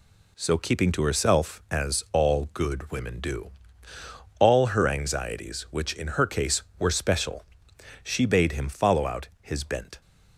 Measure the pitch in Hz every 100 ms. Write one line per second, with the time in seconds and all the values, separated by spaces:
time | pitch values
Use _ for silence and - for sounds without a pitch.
0 | _ _ _ - - 82 - - 90 85
1 | 76 71 117 82 76 - _ 78 69 69
2 | - 80 76 73 71 - 78 67 73 69
3 | 60 60 - 60 55 - - - - -
4 | - - - _ 107 127 123 104 73 71
5 | 71 69 62 57 55 - - 73 - -
6 | 78 76 139 - 67 - - - 87 -
7 | - 92 - - - - _ - - -
8 | - - 120 95 82 69 69 - 104 82
9 | 67 62 - _ - 76 71 65 - -
10 | _ _ _